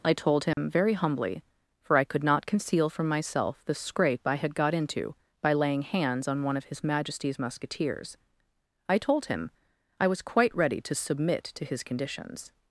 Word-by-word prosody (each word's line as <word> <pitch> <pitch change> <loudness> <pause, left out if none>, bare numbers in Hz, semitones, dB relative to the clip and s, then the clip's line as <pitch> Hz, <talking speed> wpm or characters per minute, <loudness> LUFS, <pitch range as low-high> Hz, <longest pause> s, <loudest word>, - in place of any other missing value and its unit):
I 160 - +6
told 150 -2 +2
him 150 -3 0
very 190 +6 +4
humbly, 155 - -1 0.4
for - - +3
I 135 - +7
could 150 +1 -2
not 145 0 +4
conceal 180 -7 +2
from 160 0 -2
myself 155 0 -1
the - - -1
scrape 125 - +1
I 130 - +2
had 150 +1 -3
got 150 0 +2
into 155 -2 -2 0.3
by 150 -1 +4
laying 145 -1 +2
hands 135 -6 -1
on 140 0 -1
one 140 0 0
of 135 - -6
his 145 - -11
Majesty's 150 -2 -1
Musketeers, 125 -2 -5 0.7
I 190 - +6
told 280 +5 +1
him - - -4 0.5
I 190 - +6
was 185 0 0
quite 235 +4 +4
ready 170 -4 +1
to 150 - -4
submit 155 +4 0
to - - -7
his 135 -4 -5
conditions. 135 +2 -7
150 Hz, 185 wpm, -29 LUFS, 140-165 Hz, 0.7 s, I